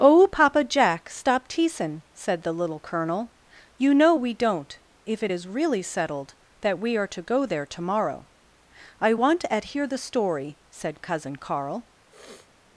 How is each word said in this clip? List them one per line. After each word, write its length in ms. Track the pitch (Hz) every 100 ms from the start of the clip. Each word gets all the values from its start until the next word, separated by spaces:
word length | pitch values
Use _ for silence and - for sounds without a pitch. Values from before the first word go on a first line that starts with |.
"Oh, 220 | 269 320
Papa 380 | 381 - 294 294
Jack, 480 | 285 277 208 170 -
stop 360 | - 269 254 _
teasin'!" 540 | - 330 - 165 156 _
said 300 | - - 175
the 120 | 170
Little 260 | 165 175 156
Colonel. 540 | - 170 165 180 233 _ _ - - _
"You 160 | 269
know 220 | 285 320
we 180 | 320 240
don't!" 480 | 220 233 175 135 - _ _
"If 180 | - 220
it 80 | 214
is 200 | 180 180
really 340 | 226 330 214
settled 540 | 175 196 160 143 139 - _ _
that 160 | 208 180
we 180 | 226
are 120 | 226 196
to 160 | -
go 240 | 165 247 269
there 180 | 160
to 160 | 143 -
morrow, 460 | 175 214 175 - - _ _ _ _ - - _
I 140 | 220
want 320 | 226 262 339 -
at 220 | 214 -
hear 160 | 285 277
the 100 | 262
story," 600 | - 254 196 151 143 143 _
said 320 | - 170 151
Cousin 360 | - 165 139 139
Carl. 500 | - 151 139 196 - _ _ - - - _ _ _